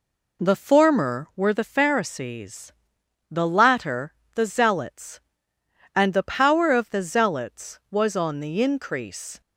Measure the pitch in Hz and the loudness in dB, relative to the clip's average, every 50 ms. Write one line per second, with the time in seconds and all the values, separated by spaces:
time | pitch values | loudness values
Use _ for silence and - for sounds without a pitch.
0 | _ _ _ _ _ _ _ _ 180 180 196 - - - 277 294 311 320 294 220 | _ _ _ _ _ _ _ _ 0 0 0 -2 2 4 6 6 6 6 4 2
1 | 143 123 123 123 156 _ _ - 190 208 208 226 220 - _ 269 285 294 294 247 | 0 -2 -2 -6 -8 _ _ -2 -2 0 0 -2 -6 -2 _ 0 0 2 0 -2
2 | 160 - - - 135 123 117 117 104 92 - - - - _ _ _ _ _ _ | -4 -6 -8 -10 -10 -10 -10 -12 -14 -16 -16 -20 -20 -20 _ _ _ _ _ _
3 | _ _ _ _ _ _ 156 165 170 170 170 196 226 262 254 233 - 156 123 123 | _ _ _ _ _ _ -4 -2 -2 2 4 6 6 6 4 2 -2 -6 -6 -6
4 | 139 160 _ _ _ _ _ - 226 202 - - 240 220 202 160 123 - _ - | -6 -10 _ _ _ _ _ -4 -4 -2 0 2 2 2 2 0 -6 -8 _ -18
5 | - - - - _ _ _ _ _ _ _ _ _ _ _ _ _ _ _ 190 | -20 -20 -20 -20 _ _ _ _ _ _ _ _ _ _ _ _ _ _ _ 2
6 | 196 196 175 196 - - - - 262 285 302 330 339 320 254 240 226 _ - 202 | 2 2 2 -2 -2 -2 0 2 4 4 4 4 4 2 2 0 0 _ -6 -6
7 | 185 160 - 233 226 208 160 131 120 104 _ - - - - _ _ _ 196 208 | -6 -2 0 0 2 2 0 -4 -8 -8 _ -16 -18 -18 -18 _ _ _ -2 -2
8 | 214 214 185 190 170 160 147 143 147 151 160 196 247 277 285 262 - - 160 131 | -2 0 0 -2 -2 -2 -4 -6 -6 -6 -2 0 0 0 0 -4 -4 -8 -8 -8
9 | 117 98 - - - - - - _ _ _ | -8 -10 -14 -14 -16 -16 -18 -20 _ _ _